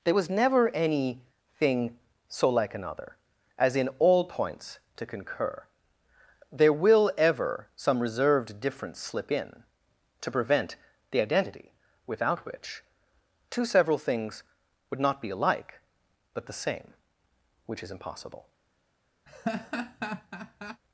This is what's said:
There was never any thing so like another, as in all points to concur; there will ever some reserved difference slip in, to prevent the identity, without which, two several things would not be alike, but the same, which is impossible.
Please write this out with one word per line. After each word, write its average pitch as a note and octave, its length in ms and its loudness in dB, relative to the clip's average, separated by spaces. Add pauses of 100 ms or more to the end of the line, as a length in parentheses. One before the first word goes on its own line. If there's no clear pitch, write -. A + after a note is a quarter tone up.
There F3 120 2
was F#3 160 2
never A#3+ 420 4
any C#3+ 480 0 (380)
thing B2 340 2 (340)
so - 220 0
like A2+ 240 0
another, F#2 440 -10 (420)
as B2+ 160 4
in C3 120 2 (120)
all F3+ 240 6
points - 560 -8 (160)
to - 100 -10
concur; - 600 -8 (840)
there D3+ 220 6
will G#3 460 6
ever A#2+ 560 2
some C3 240 0
reserved A#2+ 600 2
difference A#2 400 -6
slip - 320 -6
in, C3+ 300 -4 (600)
to B2+ 100 -6
prevent A#2+ 440 0 (360)
the B2 100 2
identity, C#3 520 -2 (340)
without A#2 400 -4
which, - 360 -14 (680)
two A#3+ 120 -2
several D#3+ 360 4
things A2+ 420 -4 (480)
would C3 100 -6
not C#3 220 0
be G#2+ 80 -8
alike, A2 520 -4 (520)
but - 140 -10
the - 140 -12
same, - 340 -6 (720)
which A2+ 160 -8
is F2+ 80 -12
impossible. - 560 -14 (2500)